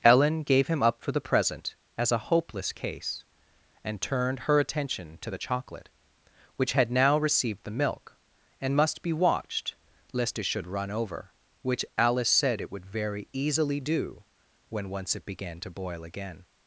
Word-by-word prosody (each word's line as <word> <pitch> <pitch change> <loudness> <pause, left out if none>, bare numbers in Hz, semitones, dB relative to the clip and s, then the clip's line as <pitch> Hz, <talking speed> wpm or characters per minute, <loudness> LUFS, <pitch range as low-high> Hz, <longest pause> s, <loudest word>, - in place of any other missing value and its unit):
Ellen 145 +7 +8
gave 135 -2 +4
him 165 -3 0
up 115 0 +3
for - - -1
the - - 0
present - - +1 0.2
as 120 +1 +2
a 115 +4 -1
hopeless 165 - +1
case, - - -5 0.6
and 110 -2 -5
turned 130 -1 0
her 150 +3 +4
attention 130 - -3
to - - -6
the - - -4
chocolate, 125 0 -5 0.7
which 130 -1 +1
had 125 -3 +4
now 135 +4 +6
received 125 -8 +2
the 105 - -7
milk, 140 +5 -2 0.5
and 135 +1 0
must 155 +1 +3
be 170 - -1
watched 170 +2 +1 0.4
lest - - -1
it - - -2
should 90 - -1
run 100 +1 -4
over, 110 -4 -5 0.3
which 125 -1 0
Alice 120 0 +4
said 125 -7 +5
it - - -8
would 100 -2 -9
very 105 0 -4
easily 145 +1 +1
do 155 +4 -2 0.5
when 105 -3 -4
once 95 0 -1
it - - -12
began 95 -4 -8
to 95 - -7
boil 90 -2 -7
again. 95 +1 -10
120 Hz, 175 wpm, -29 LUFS, 100-140 Hz, 0.7 s, Ellen